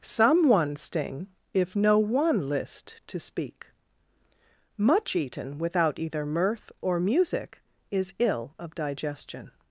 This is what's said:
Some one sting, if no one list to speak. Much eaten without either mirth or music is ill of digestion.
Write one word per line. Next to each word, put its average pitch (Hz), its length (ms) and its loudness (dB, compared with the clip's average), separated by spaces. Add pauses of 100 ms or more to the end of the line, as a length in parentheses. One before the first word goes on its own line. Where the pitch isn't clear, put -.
Some 302 460 4
one 160 280 4
sting, 147 520 -6 (260)
if 185 220 0
no 214 240 4
one 220 500 0
list - 580 -6
to 180 120 -8
speak. - 480 -8 (1080)
Much 220 380 2
eaten 143 440 -6
without 165 400 0
either 151 260 -4
mirth 175 460 -2 (100)
or 180 180 0
music 185 640 0 (300)
is 190 260 -4
ill 143 400 -2
of 165 160 -12
digestion. 143 760 -6 (180)